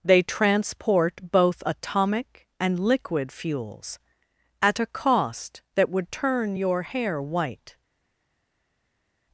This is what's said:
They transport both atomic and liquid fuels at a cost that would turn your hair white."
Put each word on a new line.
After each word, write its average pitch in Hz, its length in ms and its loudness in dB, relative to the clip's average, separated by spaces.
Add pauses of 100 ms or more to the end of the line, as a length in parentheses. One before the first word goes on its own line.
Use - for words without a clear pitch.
They 180 200 6
transport 202 1080 0
both 180 340 4
atomic 196 800 -4 (120)
and 185 200 0
liquid 180 540 -2
fuels 127 680 -8 (640)
at 202 180 4
a 233 80 0
cost - 760 -2 (140)
that 190 140 4
would 180 220 -4
turn 240 440 -2
your 185 300 -2
hair 202 380 -4
white." 151 560 -6 (1600)